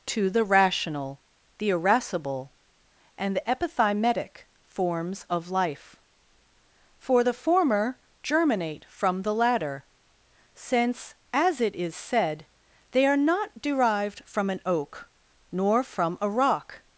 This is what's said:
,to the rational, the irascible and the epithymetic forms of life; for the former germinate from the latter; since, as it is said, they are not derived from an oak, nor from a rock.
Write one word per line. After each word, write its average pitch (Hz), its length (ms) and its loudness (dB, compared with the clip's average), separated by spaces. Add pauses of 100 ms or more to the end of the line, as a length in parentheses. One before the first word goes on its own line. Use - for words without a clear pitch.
,to 196 240 0
the 226 140 2
rational, 175 760 2 (380)
the 208 120 -2
irascible 165 800 0 (680)
and 196 180 -4
the - 140 -4
epithymetic 233 960 -2 (200)
forms 175 640 -4
of 175 200 -4
life; 180 480 -4 (1000)
for 247 260 2
the 240 120 0
former 254 680 2 (240)
germinate 226 680 0
from 185 340 -2
the 214 120 0
latter; 208 500 0 (720)
since, - 600 -2 (180)
as 311 280 2
it 214 140 0
is 170 200 -4
said, 160 520 -2 (460)
they 262 120 4
are 277 120 4
not 339 440 0
derived 226 640 0
from 196 260 -2
an 185 140 -6
oak, 165 440 -4 (420)
nor 202 320 2
from 180 380 -4
a 202 80 -2
rock. 220 540 -2 (140)